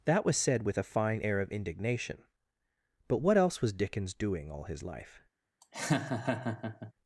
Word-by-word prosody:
That 160 +8 +4
was 170 - +4
said 130 -8 +3
with 100 -2 0
a - - 0
fine 110 +2 0
air 100 -1 +1
of 95 - -4
indignation. 105 +5 -3 0.9
But - - +2
what 205 +5 +6
else 180 -2 +5
was 120 -4 +2
Dickens 100 -1 -3
doing 90 -9 -3
all 75 0 -10
his - - -9
life? - - -12
105 Hz, 155 wpm, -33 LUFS, 95-120 Hz, 0.9 s, what